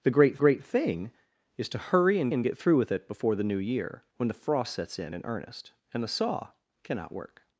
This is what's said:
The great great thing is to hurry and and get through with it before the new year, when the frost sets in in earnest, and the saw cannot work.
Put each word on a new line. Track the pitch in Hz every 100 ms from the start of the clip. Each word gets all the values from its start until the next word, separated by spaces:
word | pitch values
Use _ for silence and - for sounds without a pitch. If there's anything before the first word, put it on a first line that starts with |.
The | 139
great | 131 139 -
great | 143 139
thing | - 247 320 85 104 _ _ _ _ -
is | 117
to | 117
hurry | - 180 180 202
and | 127
and | 123
get | 120 -
through | 175 151
with | 113
it | 95 -
before | 104 117
the | 104
new | 104 98
year, | 101 123 87 - _ _
when | 120
the |
frost | 104 - 143 120
sets | - 82 -
in | 80
in | 87
earnest, | - 113 - - - _ _
and | 117
the | 113
saw | - 233 - - _ _ _
cannot | - 120 85
work. | 95 - _ _